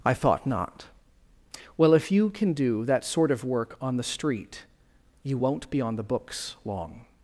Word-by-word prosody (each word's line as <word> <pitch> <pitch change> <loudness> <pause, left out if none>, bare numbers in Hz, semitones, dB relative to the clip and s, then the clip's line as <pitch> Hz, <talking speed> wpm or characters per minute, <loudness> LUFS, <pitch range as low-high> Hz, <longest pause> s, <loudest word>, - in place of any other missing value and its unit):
"I - - +4
thought - - +2
not. - - -4 0.9
Well, 160 0 +8
if 160 +4 +5
you 210 +2 +5
can 210 -3 0
do 120 -7 0
that 130 0 +2
sort 160 -3 +2
of 125 -4 -1
work 125 -3 -3
on 130 -1 -2
the 120 - -2
street 125 -5 -4 0.6
you 135 -1 -2
won't 130 +3 -1
be 140 -2 0
on 115 -2 -2
the 115 - -5
books - - -5
long." 95 -6 -8
130 Hz, 185 wpm, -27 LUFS, 115-155 Hz, 0.9 s, Well